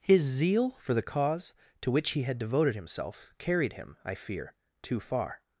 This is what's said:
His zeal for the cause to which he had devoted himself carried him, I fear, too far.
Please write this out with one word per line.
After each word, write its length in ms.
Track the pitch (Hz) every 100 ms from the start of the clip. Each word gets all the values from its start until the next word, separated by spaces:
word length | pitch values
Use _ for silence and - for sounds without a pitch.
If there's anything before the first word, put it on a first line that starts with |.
His 220 | - 190
zeal 480 | 143 131 170 208 254
for 220 | - -
the 80 | 117
cause 520 | - 147 143 165 - _ _ _
to 100 | -
which 200 | 135 147
he 120 | 151
had 160 | 127 117
devoted 360 | 110 135 151
himself 560 | 107 82 - 78 - - _
carried 360 | - 175 127
him, 240 | - - -
I 120 | -
fear, 400 | 95 - 90 67 _ _ _
too 180 | - 117
far. 420 | - 127 87 - _ _